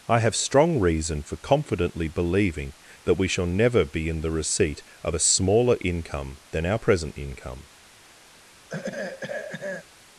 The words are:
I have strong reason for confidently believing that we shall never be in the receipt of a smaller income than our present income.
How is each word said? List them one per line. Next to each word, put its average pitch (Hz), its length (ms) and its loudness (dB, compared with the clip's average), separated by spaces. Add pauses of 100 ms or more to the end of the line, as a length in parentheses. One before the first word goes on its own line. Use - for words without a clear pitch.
I 117 120 4
have 113 160 2
strong 156 440 4
reason 80 420 2
for - 160 -8
confidently 90 680 0
believing 85 680 0 (300)
that 90 160 2
we 95 80 2
shall 90 180 0
never 101 400 4
be 80 240 -4
in 80 120 -4
the 80 100 -2
receipt 80 520 -2 (200)
of 82 120 -2
a 82 60 -4
smaller 113 640 4
income 78 580 -4 (120)
than 82 140 -2
our 101 140 0
present 85 400 0
income. 67 520 -12 (2500)